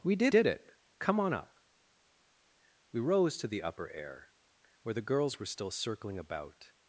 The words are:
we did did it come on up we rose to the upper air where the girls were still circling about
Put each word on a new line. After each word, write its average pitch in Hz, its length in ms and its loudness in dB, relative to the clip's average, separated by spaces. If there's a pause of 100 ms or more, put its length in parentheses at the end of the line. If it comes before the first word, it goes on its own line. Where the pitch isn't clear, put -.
we 190 120 4
did 240 180 4
did 220 180 8
it - 280 -2 (260)
come 208 220 2
on 190 120 2
up - 300 -8 (1300)
we 120 80 -2
rose 170 380 2
to - 100 -6
the 101 160 -4
upper 85 280 -6
air 71 400 -12 (520)
where 113 100 -6
the 113 80 -2
girls 135 380 0
were 107 60 -8
still 98 260 -6
circling 101 480 -6
about 76 540 -10 (160)